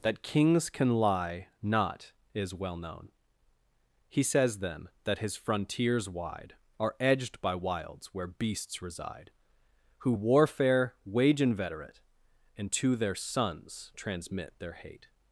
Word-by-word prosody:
That 110 -1 0
kings 160 +2 +4
can 125 -4 +3
lie 90 -5 +1
not 105 -3 0 0.2
is 100 -3 -4
well 95 -1 -6
known: 85 -2 -12 1.0
He 140 - +2
says, 130 -6 +3
then, 90 -5 -7 0.2
that - - -1
his 105 -4 -3
frontiers 110 +2 0
wide 85 -2 -9 0.3
Are 110 0 -1
edged 130 -2 +2
by 90 - 0
wilds 90 -2 -6
where 90 -2 -6
beasts 105 +3 -4
reside, 90 -2 -11 0.7
Who 125 - +2
warfare 130 +2 +4
wage 130 +9 +4
inveterate, 105 -9 -1 0.5
And 100 -2 -7
to 130 -2 +3
their 105 -5 -1
sons - - -4
transmit 90 -4 -7
their - - -9
hate. - - -18
105 Hz, 130 wpm, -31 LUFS, 90-125 Hz, 1.0 s, kings